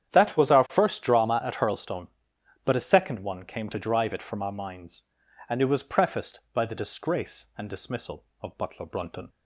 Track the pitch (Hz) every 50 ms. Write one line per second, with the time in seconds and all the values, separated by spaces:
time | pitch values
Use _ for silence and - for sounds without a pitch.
0 | _ _ - 175 208 202 - - 143 - 151 131 127 - - - 208 214 - -
1 | - - 120 117 113 110 113 117 - 131 - - 123 107 101 - - - 101 90
2 | 87 - _ _ _ _ _ _ _ _ _ _ _ - 127 127 - - - 185
3 | 185 - 127 101 95 101 92 90 92 - - 117 110 107 - 104 - 110 113 113
4 | 113 107 101 - - - - 104 101 101 101 101 98 95 92 90 87 87 - -
5 | _ _ _ _ _ _ _ - - _ 120 123 135 131 143 131 - _ - -
6 | 185 - - 113 - - - - _ _ _ 120 117 110 110 101 104 - - -
7 | - 156 175 151 104 - - - - _ _ - 107 104 98 92 - - 127 113
8 | - - 85 - _ _ _ _ - 90 _ - 90 - - - 87 80 - 90
9 | 87 87 - - - - _ _ _